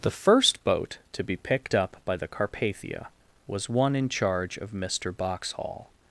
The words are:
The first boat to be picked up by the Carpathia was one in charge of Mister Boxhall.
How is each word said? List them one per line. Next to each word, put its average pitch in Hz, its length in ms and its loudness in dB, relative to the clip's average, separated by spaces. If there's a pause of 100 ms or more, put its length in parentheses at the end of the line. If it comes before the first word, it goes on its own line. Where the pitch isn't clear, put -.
The - 80 2
first - 520 6
boat - 340 0 (160)
to 101 100 -4
be 95 120 -2
picked - 400 -2
up 95 200 2 (100)
by 92 120 0
the 87 100 -4
Carpathia - 800 -4 (360)
was 98 240 -6
one 131 260 4
in 135 140 0
charge 92 480 0
of 107 160 -10
Mister 92 400 -4
Boxhall. - 800 -6 (180)